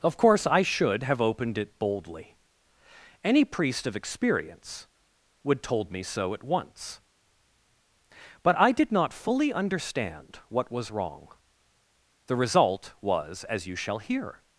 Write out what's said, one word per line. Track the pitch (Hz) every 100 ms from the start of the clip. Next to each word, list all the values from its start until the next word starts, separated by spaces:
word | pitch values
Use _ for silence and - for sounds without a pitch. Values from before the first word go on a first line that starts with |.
Of | 165 -
course | 233 208 147
I | 165
should | 180 - 147 104
have | 131 131
opened | 113 110 117 107
it | 104 _
boldly: | 104 101 82 80 - _ _ _ _ _ _ - - _
any | 196 285
priest | 285 - 147 -
of | 127
experience | 101 - - 240 123 78 - - - - _ _ _ _ _
would | 139 135
told | - 117 90
me | 92
so | 92 113 92
at | 104
once: | 127 170 - - - - _ _ _ _ _ _ _ _ _ _ _ - - -
but | 170 170
I | 220
did | 247 302
not | 202 147
fully | - - 254 294
understand | - 196 185 - 139 98 76 - - _
what | 117 123
was | 120 113
wrong. | 107 87 71 73 - _ _ _ _ _ _ _ _ -
The | 127
result | 123 180 113 95 - -
was | 101 87 73 95 -
as | 107 92
you | 87
shall | - 107
hear. | - 254 151 - _